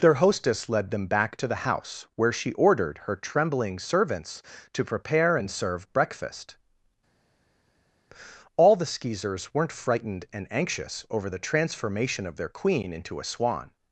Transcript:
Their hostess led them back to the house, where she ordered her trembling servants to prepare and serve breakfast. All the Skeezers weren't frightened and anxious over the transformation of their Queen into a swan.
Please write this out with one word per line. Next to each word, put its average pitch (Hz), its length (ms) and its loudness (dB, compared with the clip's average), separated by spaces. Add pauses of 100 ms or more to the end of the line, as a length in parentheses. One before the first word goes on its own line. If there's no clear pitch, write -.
Their 160 140 8
hostess 135 520 2
led 104 220 0
them 101 160 -2
back 104 300 2
to - 120 -4
the 117 100 -2
house, - 580 -4
where 113 160 4
she - 220 -4
ordered 123 500 2
her 104 120 -4
trembling 131 640 -2
servants 143 640 -2 (320)
to 131 100 -2
prepare 156 540 0
and 98 120 -4
serve 90 440 -4
breakfast. - 640 -2 (2000)
All 196 180 10
the 175 80 -2
Skeezers 104 680 -6
weren't 156 180 0
frightened 113 640 -2
and 101 160 -8
anxious 113 600 -4
over 101 200 -2
the 90 80 -6
transformation 120 880 -2
of 80 100 -8
their 82 140 -6
Queen 120 420 -2
into 82 280 -8
a 67 40 -10
swan. 87 480 -4 (200)